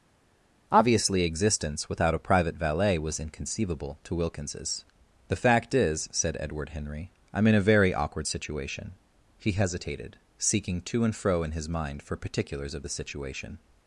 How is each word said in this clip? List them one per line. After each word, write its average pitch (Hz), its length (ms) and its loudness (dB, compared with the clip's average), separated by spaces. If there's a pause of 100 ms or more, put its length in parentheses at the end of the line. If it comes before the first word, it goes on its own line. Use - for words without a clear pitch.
(680)
Obviously 107 540 4
existence 80 640 0
without 82 260 2
a 80 60 -2
private 85 360 4
valet 85 420 2
was 78 240 -4
inconceivable 76 800 -6
to - 100 -6
Wilkins's. - 720 -4 (460)
"The 98 80 0
fact 120 360 2
is," 85 380 2
said 80 300 -2
Edward 76 280 -6
Henry, 76 400 -8 (220)
"I'm 104 160 4
in 110 80 8
a 101 60 6
very 101 320 6
awkward 76 340 -4
situation." 76 720 -8 (420)
He 107 140 -2
hesitated, 87 680 -4 (220)
seeking 92 420 0
to 117 220 0
and 110 120 0
fro 87 280 2
in 78 80 -4
his 80 180 -6
mind 76 320 -4
for - 160 -6
particulars 71 560 -6
of 69 80 -8
the 69 80 -10
situation. - 720 -10 (280)